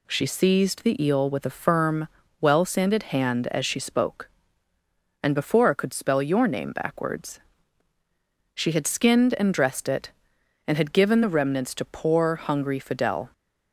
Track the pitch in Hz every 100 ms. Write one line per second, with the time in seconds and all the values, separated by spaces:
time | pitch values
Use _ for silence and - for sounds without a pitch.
0 | _ - 135 - 185 190 190 - 233 -
1 | 147 139 139 139 135 - - 165 160 156
2 | 156 _ _ _ 151 151 180 - 190 214
3 | - 135 127 120 123 - 127 135 - -
4 | 98 - - _ _ _ _ _ _ _
5 | _ _ 143 143 - 226 233 143 143 -
6 | - 135 143 196 254 107 69 - - -
7 | - - - - _ _ _ _ _ _
8 | _ _ _ _ _ - - 156 147 -
9 | 233 240 247 - 202 170 135 - - 135
10 | - _ _ _ _ _ - 151 151 190
11 | 202 226 226 160 139 135 127 - 127 -
12 | 160 165 165 160 - 143 139 135 - 127
13 | 117 80 123 _ _ _ _